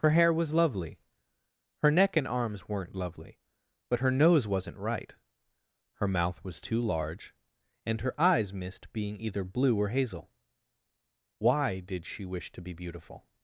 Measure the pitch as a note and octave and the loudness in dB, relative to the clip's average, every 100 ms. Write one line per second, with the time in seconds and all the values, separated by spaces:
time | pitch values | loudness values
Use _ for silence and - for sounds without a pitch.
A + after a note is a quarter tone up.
0 | D#3 D#3+ E3+ E3 D#3 D#3+ E3 G#2 E2+ - | 6 6 4 4 2 2 2 0 -6 -8
1 | _ _ _ _ _ _ _ _ D3 D#3 | _ _ _ _ _ _ _ _ 4 4
2 | G3 D#3+ C3+ B2 A#2 G#2 - G2+ F2 F#2+ | 4 2 0 0 -2 -4 -4 -4 -4 -4
3 | F2+ F2 G2 - _ _ _ _ _ A#2+ | -4 -6 -14 -16 _ _ _ _ _ 0
4 | C3 C3 D#3+ E3 G#2 F#2+ - - G#2 A#2 | 2 4 6 6 4 -2 -2 -6 -4 -4
5 | - - _ _ _ _ _ _ _ _ | -6 -20 _ _ _ _ _ _ _ _
6 | G2+ F#2 F2 - F#2+ - - A2+ A#2 E2 | 0 2 0 -2 -10 -10 -2 0 2 0
7 | D#2 E2 - _ _ _ _ _ - A2+ | -2 -6 -14 _ _ _ _ _ -6 -2
8 | A2+ - F3 D3+ G2 F#2+ F#2 - - A2 | -4 0 2 2 0 -4 -8 -10 -10 -6
9 | G#2 G#2 A2 G2+ F#2 A#2+ C3+ G#2+ G2+ B2+ | -6 -4 -4 -4 -4 0 2 2 2 0
10 | B2+ E2+ - _ _ _ _ _ _ _ | -2 -6 -12 _ _ _ _ _ _ _
11 | _ _ _ _ A2 D3 C3+ F#2+ F2+ F#2 | _ _ _ _ 2 2 0 -4 -4 -6
12 | - - F#2 F2+ - - F2+ E2+ F2 E2+ | -6 -10 -6 -6 -6 -10 -10 -8 -8 -8
13 | - - _ _ | -14 -20 _ _